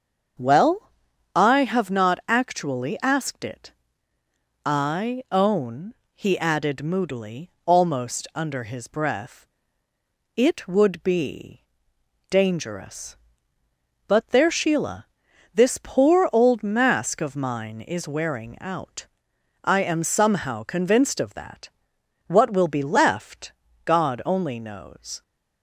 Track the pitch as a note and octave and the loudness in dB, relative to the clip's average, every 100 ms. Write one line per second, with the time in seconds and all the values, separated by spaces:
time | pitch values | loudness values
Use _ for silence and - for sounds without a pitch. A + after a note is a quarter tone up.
0 | _ _ _ - B2+ D3 C4+ F#4+ _ _ | _ _ _ -6 4 6 6 0 _ _
1 | _ _ _ - G#3 C4+ B3 A#3+ G3 F#3+ | _ _ _ 2 4 4 2 0 0 2
2 | F#3 F3+ - A#3 C4 - D3 B2+ B2+ G#3+ | 2 0 0 0 0 -6 -6 -4 -6 -4
3 | C4 F3 - _ A2 - - _ _ _ | -2 -2 -4 _ -12 -12 -20 _ _ _
4 | _ _ _ _ _ _ C#3+ D3 C#3+ E3 | _ _ _ _ _ _ -2 0 0 -4
5 | A#3 B3+ - F#3 G3+ G3+ A#2+ A#2 G3 - | -4 -8 -2 2 2 0 -4 -10 -14 -16
6 | _ _ G#3 F3+ E3 D3+ D3 C3+ D3 F#3+ | _ _ -2 0 2 0 -2 -4 -4 -4
7 | F3 B2 G#2+ A#2 F3 _ - F3+ F3 C3+ | -4 -8 -10 -14 -16 _ 2 4 4 0
8 | A#2+ - - - D#3+ C3+ A2 B2+ - D#3 | -4 -8 -10 -8 -6 -6 -8 -12 -10 -6
9 | D3+ G#2 A#2+ - _ _ _ _ _ _ | -4 -4 -10 -20 _ _ _ _ _ _
10 | _ _ _ - C4+ - - F#3 G#3 E3+ | _ _ _ 0 0 0 -2 2 2 2
11 | F#3+ F3+ B2+ - - - _ _ _ _ | -2 -2 -4 -8 -16 -20 _ _ _ _
12 | _ _ _ F#3+ G3 F3 A#2 G2+ - - | _ _ _ 2 2 -2 -6 -12 -14 -16
13 | - - _ _ _ _ _ _ _ _ | -18 -20 _ _ _ _ _ _ _ _
14 | _ G#3 - B3 E4 - D#4+ D4 C3+ F#2 | _ 0 4 4 4 2 0 0 -2 -8
15 | - _ _ _ _ F3+ B3+ - - - | -18 _ _ _ _ 4 4 2 -2 4
16 | C#4 F4+ F#4 A3+ B3 A#3+ G3+ A3 B3+ C#3 | 4 4 4 4 4 2 -2 0 2 2
17 | - - D3+ C#3+ C3 A#2+ A2 A2 A2 F3 | -2 -6 -6 -4 -4 -4 -8 -12 -8 -8
18 | D#3+ D3 D#3+ B2 A2+ - F#3 F3 - - | -6 -6 -4 -6 -10 -14 -10 -10 -10 -16
19 | - _ _ _ _ _ - G3 F3+ E3 | -20 _ _ _ _ _ 0 2 2 -2
20 | E3 - G#3+ F#3 C3+ A2 A2 F3 F3+ A3+ | -2 2 4 2 -2 -8 -6 -4 2 2
21 | C#4 - A#2 - D#2 - - _ _ _ | 2 -2 -6 -8 -16 -18 -20 _ _ _
22 | _ _ _ F3 B3 F#3 F3 D3 C#3 A#3 | _ _ _ 4 4 2 0 -2 0 2
23 | D#4+ G2+ - - - _ _ _ - E3 | 2 0 -10 -20 -20 _ _ _ 0 2
24 | D3+ A#2+ - F#3+ E3 A#2 A2 G2+ - - | 2 -2 -4 -2 -2 -6 -10 -12 -16 -18
25 | - - _ _ _ _ | -16 -16 _ _ _ _